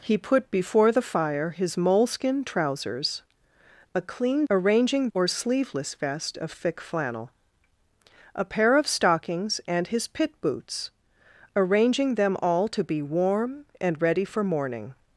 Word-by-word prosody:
He 215 - +1
put 265 +3 +1
before 215 +4 +4
the 255 - +3
fire 160 -6 -2
his 175 0 -3
moleskin 235 +9 +2
trousers, 145 - -2 0.7
a 185 - 0
clean 255 - -1
arranging, 230 +7 +3
or 185 -1 +2
sleeveless 240 - -1
vest 145 +1 -5
of 160 0 -8
thick 175 -1 -5
flannel, 120 -8 -5 1.1
a 195 - -2
pair 220 +6 +4
of 295 0 +4
stockings 180 +2 +1
and 175 0 -1
his 235 -1 -1
pit 310 -1 -2
boots, - - -4 0.7
arranging 230 +7 +3
them 200 -3 +2
all 175 +3 +2
to 210 -2 -2
be 155 -4 -3
warm 200 - -1
and 175 -4 -2
ready 165 +3 +2
for 215 +2 -3
morning. 135 - -4
190 Hz, 140 wpm, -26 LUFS, 165-235 Hz, 1.1 s, before